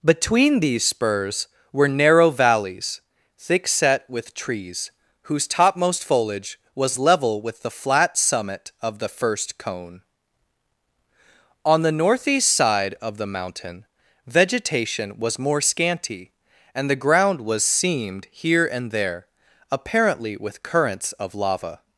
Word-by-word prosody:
Between 230 - +4
these 125 - +1
spurs 100 -1 -1 0.3
were 145 +1 +4
narrow 155 +4 +6
valleys, 110 -9 0 0.3
thick 180 +1 -1
set 135 -1 +2
with 120 -2 -9
trees, 95 -8 -7 0.3
whose 145 -1 -2
topmost 180 0 +2
foliage 105 -3 -2 0.2
was 130 -1 -1
level 135 -8 +3
with 115 0 -10
the - - -6
flat - - +1
summit 100 -2 0
of 110 -2 -6
the - - -5
first - - -4
cone. 90 0 -11 1.6
On 160 +1 +4
the 160 - +3
northeast 245 - +3
side 100 -3 +2
of 110 -2 -8
the 105 -2 -6
mountain, 90 0 -10 0.4
vegetation 155 - 0
was 115 0 -3
more 145 +3 -1
scanty, 170 - -1 0.4
and 135 +2 -4
the 135 -2 -1
ground 185 +5 +4
was 110 -1 0
seamed 110 - 0
here 165 0 +1
and 125 -6 -6
there, 95 -4 -4 0.4
apparently 135 - -1
with 105 -1 -11
currents 155 - -1
of 100 -1 -10
lava. 95 -2 -5
125 Hz, 130 wpm, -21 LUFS, 105-165 Hz, 1.6 s, narrow